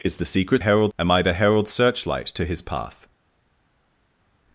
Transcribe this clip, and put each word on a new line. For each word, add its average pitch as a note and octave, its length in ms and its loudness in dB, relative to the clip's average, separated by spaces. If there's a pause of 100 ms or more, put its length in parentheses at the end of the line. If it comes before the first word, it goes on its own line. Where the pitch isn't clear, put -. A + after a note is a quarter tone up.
Is F2+ 140 -4
the F2 80 -4
secret F#2+ 380 0
herald? G#2 400 2
Am F2 140 2
I F2+ 100 4
the F2+ 100 2
herald G#2 360 2
searchlight F2 680 -2
to F2+ 100 -4
His E2 160 -4
path? - 460 -10 (1500)